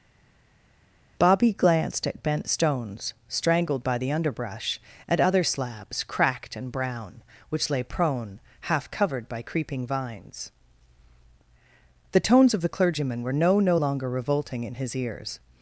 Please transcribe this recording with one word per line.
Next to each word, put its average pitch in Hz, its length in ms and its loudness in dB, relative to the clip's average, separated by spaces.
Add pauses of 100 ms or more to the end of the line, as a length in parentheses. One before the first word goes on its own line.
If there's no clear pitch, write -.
(1200)
Bobby 190 320 6
glanced 165 540 2
at - 160 -6
bent 151 260 -2
stones, 123 680 -2 (120)
strangled 165 560 0
by 123 140 0
the 127 140 -2
underbrush; 127 680 -4 (300)
at 165 100 2
other 185 240 4
slabs, 120 600 -6
cracked - 520 0
and 123 160 -6
brown, 123 520 -6 (260)
which - 220 -2
lay 131 100 2
prone, 123 580 -2 (220)
half - 300 -2
covered 139 360 -2
by 117 140 -6
creeping 131 460 -4
vines. 117 640 -8 (1600)
The - 80 4
tones 254 340 6
of 190 80 0
the 165 80 0
clergyman 139 540 0
were 127 100 -2
no 175 260 4
no 185 180 4
longer 139 360 0
revolting 127 540 -2
in 117 120 -8
his 123 200 -6
ears. 123 440 -6 (220)